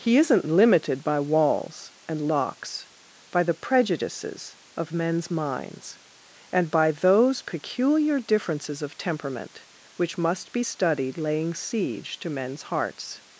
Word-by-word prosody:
He 235 +1 +5
isn't 290 - +5
limited 165 - +5
by 150 -1 +1
walls, 155 +1 +1 0.2
and 160 -1 -3
locks, 150 -1 -2 0.4
by 175 - +3
the 170 0 +1
prejudices 210 +1 -1 0.2
of 165 -1 -5
men's 165 0 -1
minds, 150 -6 -5 0.5
and 180 -3 +1
by 160 -1 +4
those 195 - +4
peculiar 280 - +1
differences 160 -10 -1
of 145 -1 -7
temperament 145 -8 -6 0.3
which 175 0 -2
must 170 +1 -2
be 240 - 0
studied 155 - 0
laying 155 +1 -1
siege 200 +4 -4
to - - -6
men's 135 -1 -6
hearts. - - -5
165 Hz, 130 wpm, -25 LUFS, 150-195 Hz, 0.5 s, He